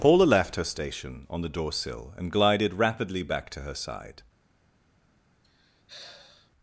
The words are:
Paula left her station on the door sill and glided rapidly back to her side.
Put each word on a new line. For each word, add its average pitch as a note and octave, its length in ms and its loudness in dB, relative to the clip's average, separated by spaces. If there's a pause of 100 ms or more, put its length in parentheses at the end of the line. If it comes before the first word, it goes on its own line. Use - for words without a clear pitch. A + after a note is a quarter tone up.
Paula F3 220 8
left G#2 320 4
her F2+ 80 -4
station C2+ 640 -8
on E2+ 120 -6
the E2 80 -4
door D#2 220 -4
sill A#1+ 460 -10
and F2+ 140 -6
glided G#2 420 4
rapidly G2+ 480 -2
back D2 300 -6
to - 100 -12
her C#2 140 -10
side. - 480 -12 (2500)